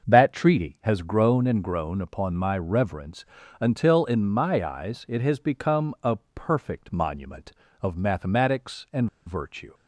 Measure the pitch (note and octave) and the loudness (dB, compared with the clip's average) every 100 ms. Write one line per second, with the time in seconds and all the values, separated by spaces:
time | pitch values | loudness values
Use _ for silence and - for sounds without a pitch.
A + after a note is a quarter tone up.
0 | - A#2 C3+ - E3+ D3+ D#2 - - G2+ | 8 8 8 4 4 4 -2 -4 -2 -2
1 | E2+ G#2+ A2+ B2 B2+ A2+ F#2 F2 D#2 G2 | 0 2 4 4 2 0 -2 -4 -2 -4
2 | F2 - F#2+ F2 F#2 G2 E2 A2 A2 D2+ | -6 -6 -4 -2 -2 -2 0 0 -2 -6
3 | D2 - - - - - A#2 A2+ D#3+ E3 | -14 -18 -20 -20 -20 -2 -2 2 4 4
4 | C#3+ A#2 G2+ G#2 E3 D3+ D#2+ C2 F2+ A2+ | 2 0 0 0 0 -2 -2 -6 -10 -10
5 | - A#2 C3 C#3+ D#3 C#3+ D#3 D3+ D3+ - | -8 -4 -2 -2 -4 -2 -2 0 -2 -2
6 | B2 A2 _ - - D#3 - F2 - F2 | -2 -2 _ -12 -2 -2 -2 -12 -6 -4
7 | D#2+ D2 C2 D2 - _ _ _ G2 E2+ | -4 -4 -14 -16 -20 _ _ _ -6 -2
8 | G2+ F#2 F#2 A2+ C3 C3 - - - C3+ | -2 -2 0 2 2 0 -4 -18 -6 -2
9 | A#2 _ E2+ E2+ C#2 - - - | -2 _ -10 -8 -8 -12 -18 -20